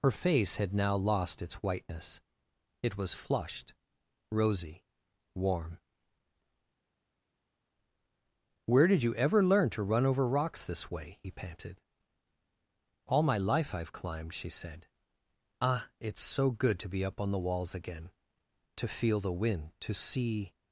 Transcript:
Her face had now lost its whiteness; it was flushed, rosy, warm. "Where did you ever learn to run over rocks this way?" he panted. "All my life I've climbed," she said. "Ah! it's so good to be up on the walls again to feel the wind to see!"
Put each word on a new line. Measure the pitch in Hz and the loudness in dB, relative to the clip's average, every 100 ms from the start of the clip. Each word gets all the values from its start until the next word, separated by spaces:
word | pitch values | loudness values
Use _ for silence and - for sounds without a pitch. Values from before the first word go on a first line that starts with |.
Her | 139 | 4
face | - 180 147 101 - | 2 2 4 4 2
had | 98 | 2
now | 101 101 | 2 2
lost | 101 101 101 87 - | 4 4 2 0 -4
its | 85 - | -8 -4
whiteness; | 98 92 - 82 - - _ _ _ _ _ _ | -4 -4 -6 -8 -8 -10 _ _ _ _ _ _
it | 120 101 | -4 -2
was | 95 | -4
flushed, | - - 127 87 - - - _ _ _ _ _ | -4 -2 -2 -2 -10 -14 -20 _ _ _ _ _
rosy, | 107 110 98 82 85 _ _ _ _ _ | 2 2 2 -4 -12 _ _ _ _ _
warm. | 92 95 90 82 85 _ _ _ _ _ _ _ _ _ _ _ _ _ _ _ _ _ _ _ _ _ _ _ _ _ _ _ _ - | 0 0 0 -2 -12 _ _ _ _ _ _ _ _ _ _ _ _ _ _ _ _ _ _ _ _ _ _ _ _ _ _ _ _ 4
"Where | 127 175 | 6 6
did | 185 | 6
you | 117 113 | 2 0
ever | 143 208 | 2 4
learn | 185 202 139 | 4 4 2
to | 110 | 0
run | 101 113 135 | 0 2 4
over | 131 127 | 2 2
rocks | 139 160 - | 0 -2 -4
this | - 87 - | -4 -6 -4
way?" | 85 80 - | -8 -8 -12
he | 92 | -12
panted. | - 90 82 - 87 _ _ _ _ _ _ _ _ _ _ _ _ - | -10 -10 -10 -12 -14 _ _ _ _ _ _ _ _ _ _ _ _ -2
"All | 135 | 2
my | 156 110 | 2 2
life | 98 139 151 | 2 0 0
I've | 90 82 | -6 -6
climbed," | - 87 80 80 | -8 -6 -6 -6
she | - 90 | -8 -4
said. | - 85 80 - _ _ _ _ _ _ _ | -4 -4 -12 -18 _ _ _ _ _ _ _
"Ah! | 127 123 - _ | 0 0 -4 _
it's | 110 - | -8 -6
so | - - 135 | -4 2 0
good | 117 123 98 | 2 2 2
to | 92 | -2
be | 95 | -2
up | 95 - | -2 -2
on | 101 | -2
the | 98 | 0
walls | 90 90 87 | 0 -2 -2
again | 87 - 82 82 _ _ _ _ _ _ - | -6 -8 -10 -12 _ _ _ _ _ _ -6
to | 113 | -6
feel | - 117 104 | 0 2 2
the | 95 | 0
wind | 87 113 90 78 _ | 0 0 0 -6 _
to | - | -4
see!" | 104 - 131 120 107 98 _ _ | -2 0 0 0 -2 -6 _ _